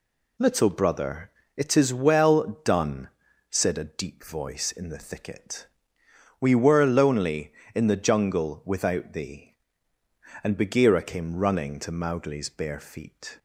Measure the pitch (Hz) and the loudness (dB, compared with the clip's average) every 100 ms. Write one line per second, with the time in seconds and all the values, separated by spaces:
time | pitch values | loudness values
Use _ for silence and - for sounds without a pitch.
0 | _ _ _ _ 247 - 110 87 95 76 | _ _ _ _ 0 4 2 4 0 0
1 | 69 73 - _ _ - 143 156 131 123 | -6 -8 -16 _ _ -8 0 2 2 2
2 | 139 156 156 156 - 104 - 90 76 67 | 2 4 4 4 0 -4 0 0 0 -6
3 | 65 _ _ _ _ - 95 78 78 - | -14 _ _ _ _ -2 -2 -2 -10 -10
4 | 85 _ - 80 69 67 - - 87 73 | -10 _ -12 -10 -10 -8 -8 -8 -12 -12
5 | - - - - _ - - _ _ _ | -14 -14 -14 -18 _ -16 -16 _ _ _
6 | _ _ _ _ 131 123 131 151 139 123 | _ _ _ _ 2 4 6 6 4 4
7 | 139 120 87 76 73 - - - 113 98 | 4 2 -2 -4 -8 -20 -8 0 2 2
8 | 101 107 101 92 78 76 - 95 95 90 | 2 2 2 -2 -4 -8 -6 -4 -2 -2
9 | - 82 69 71 _ _ _ _ _ _ | -6 -10 -10 -14 _ _ _ _ _ _
10 | _ _ - - 104 98 104 123 123 87 | _ _ -20 -8 -4 -2 0 4 6 4
11 | - 92 82 85 98 92 71 71 - 85 | 0 -8 -6 -2 0 0 -4 -8 -8 -6
12 | 85 85 80 73 73 - 78 71 - - | -6 -6 -8 -10 -12 -8 -8 -8 -14 -18
13 | - _ - - | -18 _ -20 -18